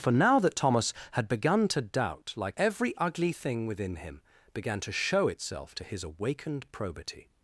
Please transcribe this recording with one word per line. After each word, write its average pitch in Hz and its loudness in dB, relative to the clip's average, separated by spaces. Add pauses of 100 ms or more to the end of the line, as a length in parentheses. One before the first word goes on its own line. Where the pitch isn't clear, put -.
For 131 4
now 214 6
that 262 2
Thomas 120 4 (160)
had 120 -2
begun 170 2
to 165 0
doubt 104 -4
like 98 -4
every 220 0
ugly 170 0
thing 120 -2
within 95 -2
him 76 -12 (320)
began 104 -2
to 104 -6
show 190 2
itself - -6
to - -10
his 92 -8
awakened 127 -6
probity. - -8 (160)